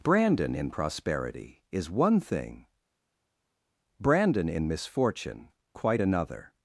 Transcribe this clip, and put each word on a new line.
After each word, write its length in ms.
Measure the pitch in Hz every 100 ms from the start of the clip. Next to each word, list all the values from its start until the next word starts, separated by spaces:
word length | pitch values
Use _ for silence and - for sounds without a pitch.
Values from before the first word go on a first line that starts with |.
Brandon 520 | 143 202 226 147 69
in 180 | 65 71
prosperity 920 | - 78 - - 71 62 60 64 - _
is 180 | 95 82
one 320 | 98 185 220
thing, 460 | - 87 58 58 - _ _ _ _ _ _ _ _ _ _ _ _ _
Brandon 500 | 117 165 208 110 80
in 180 | 82 78
misfortune 840 | 80 - - 123 - 65 55 58 _ _ -
quite 260 | 117 113
another. 540 | 95 92 82 57 - _